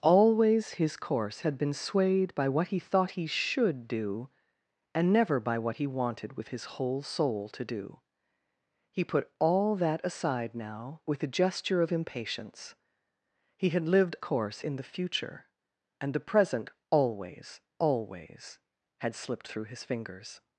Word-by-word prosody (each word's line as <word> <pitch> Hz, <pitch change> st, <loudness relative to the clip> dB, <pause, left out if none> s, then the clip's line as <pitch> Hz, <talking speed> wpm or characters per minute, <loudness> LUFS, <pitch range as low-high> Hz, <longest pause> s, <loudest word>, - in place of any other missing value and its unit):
Always 220 Hz, +6 st, +7 dB
his 160 Hz, -3 st, 0 dB
course 105 Hz, -3 st, -3 dB
had 150 Hz, -6 st, -1 dB
been 145 Hz, -1 st, +1 dB
swayed 190 Hz, +3 st, +2 dB
by 135 Hz, -1 st, +1 dB
what 155 Hz, +6 st, +1 dB
he 190 Hz, -, 0 dB
thought 185 Hz, +1 st, +2 dB
he 170 Hz, -3 st, -4 dB
should 155 Hz, -, +1 dB
do 110 Hz, +2 st, -4 dB, 0.7 s
and 175 Hz, +4 st, +4 dB
never 215 Hz, -, +5 dB
by 115 Hz, 0 st, -1 dB
what 115 Hz, 0 st, -3 dB
he 145 Hz, -, -1 dB
wanted 130 Hz, -1 st, -4 dB
with -, -, -8 dB
his 125 Hz, -3 st, -8 dB
whole 130 Hz, +1 st, -3 dB
soul 130 Hz, -8 st, -1 dB
to -, -, -7 dB
do. -, -, -8 dB, 0.9 s
He -, -, -1 dB
put -, -, -1 dB
all 190 Hz, +7 st, +4 dB
that 160 Hz, -4 st, +1 dB
aside 125 Hz, -10 st, -2 dB
now 115 Hz, +7 st, -10 dB
with 150 Hz, -2 st, -2 dB
a -, -, +1 dB
gesture 185 Hz, +4 st, +2 dB
of 165 Hz, -, +2 dB
impatience. 165 Hz, -9 st, -5 dB, 0.8 s
He 185 Hz, -, +1 dB
had 170 Hz, -1 st, 0 dB
lived 185 Hz, -2 st, +5 dB
course 105 Hz, -3 st, -3 dB
in 145 Hz, -3 st, -4 dB
the 135 Hz, -, -8 dB
future, 180 Hz, +7 st, -4 dB, 0.5 s
and 140 Hz, +1 st, -3 dB
the 150 Hz, -, +1 dB
present 195 Hz, -, +2 dB, 0.2 s
always, 115 Hz, -, 0 dB, 0.2 s
always 110 Hz, -, -2 dB, 0.4 s
had -, -, -3 dB
slipped -, -, -7 dB
through 110 Hz, 0 st, -7 dB
his 120 Hz, +2 st, -11 dB
fingers. 110 Hz, -7 st, -8 dB
145 Hz, 155 wpm, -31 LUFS, 120-180 Hz, 0.9 s, Always